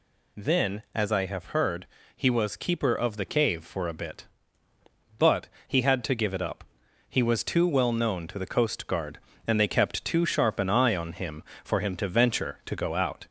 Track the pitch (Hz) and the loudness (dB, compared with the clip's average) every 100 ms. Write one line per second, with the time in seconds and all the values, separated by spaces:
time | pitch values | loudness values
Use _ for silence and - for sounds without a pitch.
0 | _ _ _ - 104 170 104 104 - - | _ _ _ -6 0 2 2 -2 -4 -2
1 | 104 104 92 95 - 156 120 85 - _ | 2 2 0 -4 -2 0 0 -2 -8 _
2 | - _ 131 120 107 - - 170 135 113 | -20 _ 0 2 0 -2 -4 0 0 2
3 | 117 104 98 147 139 82 87 95 87 80 | -2 -2 -2 2 2 0 -6 -4 -4 -4
4 | 82 - - _ _ _ _ _ _ _ | -8 -10 -18 _ _ _ _ _ _ _
5 | _ - 156 98 - - - 131 123 131 | _ 2 2 2 -4 -20 -2 2 4 2
6 | 117 117 107 92 85 - - _ _ _ | 0 0 0 -2 -4 -6 -16 _ _ _
7 | _ 131 117 113 - 170 175 139 123 117 | _ 0 2 0 0 0 2 2 2 2
8 | 117 92 82 95 92 - 117 - - 87 | 0 -2 -6 -6 -2 0 0 -2 -4 -4
9 | 76 - _ - - 110 107 - 107 - | -4 -10 _ -10 -2 2 2 2 0 -2
10 | - 165 170 - 120 - 95 110 127 92 | -2 0 0 2 0 0 2 2 2 0
11 | 82 82 85 76 - - - 101 98 92 | -4 -6 -8 -8 -14 -20 -4 -2 -2 -4
12 | 98 104 123 - 73 - - 101 87 85 | 0 2 2 2 -6 -8 -10 -4 -2 -2
13 | 85 - - | -2 -4 -16